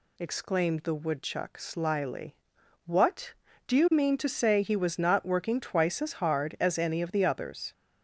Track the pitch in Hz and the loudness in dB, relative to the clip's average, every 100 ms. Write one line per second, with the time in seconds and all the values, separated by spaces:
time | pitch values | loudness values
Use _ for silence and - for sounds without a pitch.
0 | _ _ 170 - - 190 175 160 165 156 | _ _ -8 -8 -2 0 2 0 -2 -2
1 | 160 151 - 147 - - - - 160 151 | -2 -4 -6 -8 -8 -12 -10 -4 -2 0
2 | 139 - 147 _ _ _ _ _ - 170 | -2 -6 -10 _ _ _ _ _ 0 4
3 | 277 - - - _ _ - 254 349 302 | 4 2 -16 -18 _ _ 0 2 4 4
4 | 277 277 269 - 226 208 202 208 180 - | 2 0 -2 0 2 2 2 0 0 0
5 | 170 190 180 180 196 247 - 170 165 - | 2 2 2 -2 0 -2 0 2 2 0
6 | 302 - 165 139 151 - 180 165 165 165 | -6 -2 0 0 -2 0 0 2 -2 -2
7 | 170 202 180 135 69 - - _ _ _ | -2 2 2 0 -6 -8 -14 _ _ _